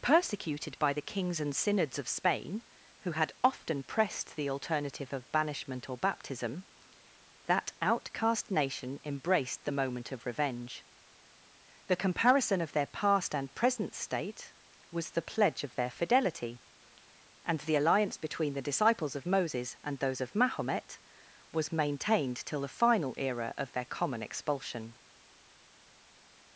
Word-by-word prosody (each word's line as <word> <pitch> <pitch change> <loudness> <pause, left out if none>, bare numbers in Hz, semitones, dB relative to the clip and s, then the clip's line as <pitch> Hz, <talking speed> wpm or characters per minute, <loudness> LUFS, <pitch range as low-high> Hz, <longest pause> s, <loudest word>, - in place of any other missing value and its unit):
Persecuted 190 - +2
by 145 -2 +4
the 150 - -3
kings 180 -2 -2
and 145 -2 -2
synods 180 -7 +2
of 140 - -5
Spain, 185 +4 0 0.4
who 185 -4 -3
had 160 0 +1
often 160 - +2
pressed 220 +7 -1
the 145 -2 -2
alternative 140 -1 -3
of 130 -3 -6
banishment 145 -4 -1
or 130 - -5
baptism, 135 -2 -3 0.8
that - - +2
outcast 225 0 +1
nation 140 -5 -1
embraced 145 -1 0
the 145 - -2
moment 130 -3 -2
of 125 -2 -8
revenge: 125 -1 -3 1.0
the 185 - +3
comparison 200 +2 +4
of 165 - -3
their 145 -2 +1
past 200 -5 +2
and 135 -1 -3
present 245 -2 +1
state - - -5 0.4
was 170 -1 -4
the 170 - 0
pledge 210 +3 +2
of 140 - -7
their 125 0 0
fidelity; 170 - +2 0.9
and 165 -2 +1
the 155 +1 +1
alliance 170 +8 +4
between 155 -1 -2
the 140 0 -5
disciples 160 - +3
of 140 +4 -6
Moses 165 -10 +1
and 140 -2 -4
those 130 -2 0
of 130 -1 -4
Mahomet, 250 +4 +1 0.6
was 160 -1 0
maintained 145 - +1
till 145 +2 -4
the 140 -1 -6
final 225 - +4
era 125 -4 -2
of 135 -3 -5
their 125 0 -2
common 120 -2 -2
expulsion. 120 -6 -4
150 Hz, 140 wpm, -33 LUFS, 135-190 Hz, 1.0 s, by